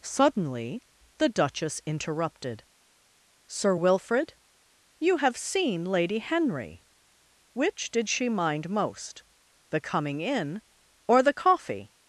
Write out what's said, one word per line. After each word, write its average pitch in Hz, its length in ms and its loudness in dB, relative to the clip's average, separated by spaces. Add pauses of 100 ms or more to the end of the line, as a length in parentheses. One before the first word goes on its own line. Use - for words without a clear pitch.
Suddenly 156 800 0 (360)
the 311 120 2
Duchess 156 560 0
interrupted. 151 760 -4 (840)
"Sir - 280 0
Wilfrid, 185 600 2 (640)
you 339 200 2
have 269 200 2
seen 220 500 -2
Lady 185 340 0
Henry; 175 640 -2 (680)
which - 380 -2
did 226 160 -2
she 247 220 -2
mind 165 400 -2
most 180 540 -4 (460)
the 151 120 -2
coming 147 420 -2
in 190 400 -4 (460)
or 247 160 6
the 285 100 4
coffee?" 120 600 0 (160)